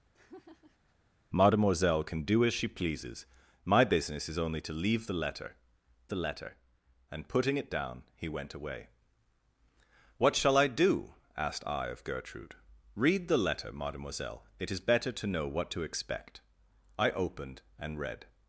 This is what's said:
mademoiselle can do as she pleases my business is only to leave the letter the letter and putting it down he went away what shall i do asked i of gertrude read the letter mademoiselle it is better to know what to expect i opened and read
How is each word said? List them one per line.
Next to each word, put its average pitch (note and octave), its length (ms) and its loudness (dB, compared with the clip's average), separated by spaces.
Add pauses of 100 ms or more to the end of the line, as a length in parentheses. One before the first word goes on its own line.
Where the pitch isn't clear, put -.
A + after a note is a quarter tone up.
(1300)
mademoiselle F#2 680 6
can D#2+ 200 -4
do A2 220 4
as A#2 80 2
she - 160 -4
pleases C#2+ 560 -6 (400)
my G#2+ 200 6
business D#2+ 440 0
is D#2+ 80 -4
only D#2+ 240 -2
to D#2+ 120 -8
leave G#2+ 340 0
the F2+ 120 -4
letter C#2+ 380 -6 (520)
the F#2+ 120 -4
letter - 360 -6 (540)
and D#2 180 -10
putting C#3+ 280 0
it - 120 -6
down C2 360 -6 (100)
he - 140 -8
went C#2+ 260 -6
away C#2+ 340 -8 (1300)
what C#3 200 4
shall C#3 200 4
i C#3 120 6
do C3+ 460 2 (220)
asked - 300 -4
i C2+ 220 -4
of B1+ 160 -10
gertrude C2 500 -8 (400)
read F3 320 2
the E3 120 4
letter D2+ 340 0
mademoiselle C#2 760 -8 (140)
it F2+ 100 -4
is G2 80 -2
better A#2+ 320 2
to A2 160 -8
know E2 220 0
what D2+ 240 -4
to F2 100 -4
expect - 580 -8 (560)
i A#2+ 140 2
opened C#2+ 520 -4 (180)
and D2+ 180 -6
read B1+ 280 -8 (240)